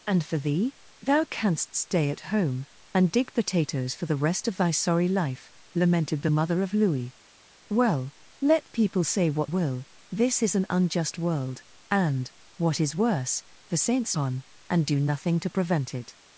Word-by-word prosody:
"And 185 -5 +3
for 160 +1 -3
thee, 155 - -1 0.3
thou 290 +4 +3
canst 195 -8 -1
stay 160 -6 +1
at 145 - -7
home, 145 -11 0 0.3
and 185 -3 +4
dig 250 +7 +1
potatoes 155 - 0
for 170 - -6
the 155 -2 0
rest 155 - 0
of 215 -5 -2
thy 180 -3 +3
sorry 170 +2 +3
life," 175 -9 -2 0.2
lamented 170 -4 +2
the 160 - +2
mother 165 +4 +2
of 195 +1 -3
Louis. 145 -13 +1 0.5
"Well, 205 - +1 0.3
let 305 +2 +3
people 200 -6 +1
say 170 +2 +2
what 150 0 -2
will, 145 -6 -2 0.3
this 240 +6 +2
is 220 -3 +2
an 190 -1 +1
unjust 175 -2 0
world; 140 -7 -3 0.3
and, 145 -10 +1 0.3
what 165 -3 +1
is 155 -1 0
worse, 190 - +1 0.2
the 170 - -2
saints 235 0 +2
on, 130 -3 -2 0.3
and 170 -2 +3
do 145 0 +1
nothing 145 +4 +1
to 185 - -3
prevent 170 -8 -1
it. 125 -2 -9
170 Hz, 170 wpm, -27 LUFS, 145-195 Hz, 0.5 s, and